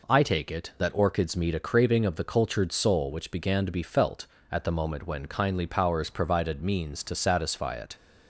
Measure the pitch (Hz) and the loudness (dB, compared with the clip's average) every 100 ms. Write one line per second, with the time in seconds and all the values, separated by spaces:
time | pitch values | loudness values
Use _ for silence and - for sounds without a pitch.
0 | - 131 143 82 76 80 - - 87 101 | 4 4 4 0 -2 -8 -8 -2 -2 4
1 | 101 - 87 90 85 80 - 117 120 117 | 2 4 0 0 0 -2 2 4 4 4
2 | 107 82 85 117 113 - 87 - 113 87 | 2 -2 0 2 2 0 0 2 2 2
3 | 69 78 - 90 95 98 95 87 82 - | 0 -6 -6 -4 0 0 0 -2 0 2
4 | 101 - - _ _ 85 - 82 80 73 | 0 -2 -18 _ _ -4 -2 -2 -2 -4
5 | 71 73 69 - 98 92 87 - 90 82 | -6 -8 -6 -2 -2 0 -2 0 0 0
6 | 76 - 82 87 80 71 87 98 78 71 | -4 -4 0 0 0 -4 -4 -4 -4 -8
7 | - 87 95 87 78 - 64 60 53 - | -8 -2 0 0 0 -4 -6 -6 -12 -18
8 | _ _ | _ _